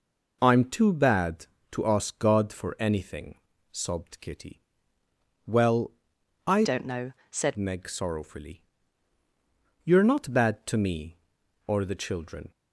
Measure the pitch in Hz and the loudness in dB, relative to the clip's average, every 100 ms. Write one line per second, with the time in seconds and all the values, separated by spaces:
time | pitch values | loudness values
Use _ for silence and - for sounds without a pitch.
0 | _ _ _ _ 127 123 123 - 220 160 | _ _ _ _ 4 6 2 2 2 4
1 | 135 98 85 80 - _ _ - 110 104 | 2 2 0 -6 -18 _ _ -4 0 0
2 | - _ 110 107 104 - 90 - 110 104 | -2 _ 2 2 0 -6 -10 -4 -2 -2
3 | - 78 - - _ _ _ - - 85 | -6 -14 -14 -20 _ _ _ -10 -6 -8
4 | 80 - - 73 90 - _ _ _ _ | -8 -16 -14 -14 -16 -20 _ _ _ _
5 | _ _ _ _ - 117 117 117 110 _ | _ _ _ _ 0 2 4 2 -2 _
6 | _ _ _ _ - 202 220 127 131 123 | _ _ _ _ 0 2 2 0 -4 -8
7 | 127 - _ - 147 107 98 92 - - | -10 -14 _ -4 -4 -2 -4 -4 -10 -8
8 | 90 80 76 - 73 85 _ _ _ _ | -6 -6 -10 -16 -16 -18 _ _ _ _
9 | _ _ _ _ _ _ _ _ - 185 | _ _ _ _ _ _ _ _ 4 6
10 | 208 285 - 123 113 101 - 113 98 82 | 6 2 0 2 2 0 -4 -2 0 -2
11 | 78 - _ _ _ _ - 104 95 95 | -8 -18 _ _ _ _ -4 -2 -2 -6
12 | - 92 80 80 82 _ _ | -6 -8 -8 -16 -16 _ _